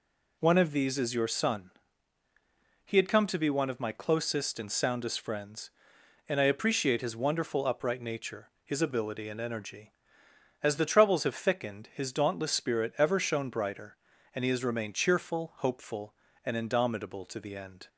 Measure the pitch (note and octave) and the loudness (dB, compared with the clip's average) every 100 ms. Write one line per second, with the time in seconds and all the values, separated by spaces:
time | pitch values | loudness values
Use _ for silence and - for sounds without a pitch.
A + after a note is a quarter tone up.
0 | _ _ _ _ D#3+ F3 E3+ C#3+ C3+ C3+ | _ _ _ _ 6 6 6 2 0 0
1 | A#2+ A#2+ A2+ - D3 G#2+ F#2 _ _ _ | 0 0 0 0 0 -2 -8 _ _ _
2 | _ _ _ _ _ _ _ _ - G3 | _ _ _ _ _ _ _ _ 2 2
3 | F#3+ G#3+ G#3 E3+ D#3 C#3 C3+ B2 A#2 - | 4 2 2 0 0 0 -2 -2 -6 -4
4 | - D#3+ - D3 - - G#2 - C3 B2 | 0 0 0 -4 -4 -8 -6 -2 0 0
5 | A#2+ - - G#2 G2+ G#2+ - _ _ - | -4 -6 -6 -6 -8 -14 -16 _ _ -20
6 | _ _ - C#3 C#3 C#3 A3 G#3+ D3 D3 | _ _ -4 2 2 2 0 2 2 2
7 | B2 A2+ C3+ E3 D#3 C#3+ C3+ A#2+ B2+ B2+ | -2 -2 -2 -2 -2 0 0 -2 -2 -4
8 | A#2 A2+ - G#2 - _ _ C#3 D#3 B2 | -6 -6 -8 -12 -18 _ _ -2 0 0
9 | G#2+ G#2+ G#2+ G#2+ A#2+ A2+ G2 G#2 A2 _ | -2 -6 -8 -6 -6 -6 -8 -16 -20 _
10 | _ _ _ _ _ _ D3 C#3+ D#3 G#3+ | _ _ _ _ _ _ 0 2 4 6
11 | G#3+ E3+ C3+ - - F3+ G#2+ G2+ A2+ - | 6 6 2 2 0 0 -6 -12 -14 -6
12 | C3 C3+ D3 F3+ D#3 - - A#2 A2+ - | -4 0 0 0 -2 -2 0 0 0 2
13 | D#3 F#3+ - D3 C3+ A2+ G2+ G2+ G#2+ - | 2 2 0 -2 -2 -2 -4 -4 -14 -20
14 | _ _ _ C3 B2+ B2+ B2 A#2 G#2+ - | _ _ _ -4 0 0 0 -2 -4 0
15 | - F3+ - E3 E3 - - B2+ - G#2+ | 2 2 0 -6 -6 -2 -2 -2 -8 -8
16 | G#2 _ _ _ - A#2 A2+ A#2+ B2 A2+ | -8 _ _ _ -4 -4 0 2 2 -2
17 | G2 G2 F2+ A2+ G2+ G2 F#2+ F#2 - | -6 -10 -10 -10 -8 -10 -12 -16 -20